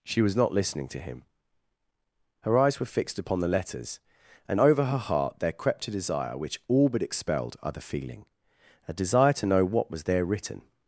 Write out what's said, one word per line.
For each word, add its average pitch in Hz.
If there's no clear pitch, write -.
She -
was 101
not 117
listening 85
to 67
him. 62
Her 113
eyes 139
were -
fixed -
upon 95
the 87
letters, 90
and 101
over 139
her 135
heart 73
there 82
crept -
a 110
desire 73
which 73
all 139
but 117
expelled 64
other -
feeling, 67
a 80
desire 120
to -
know 95
what 107
was 80
there 90
written. 85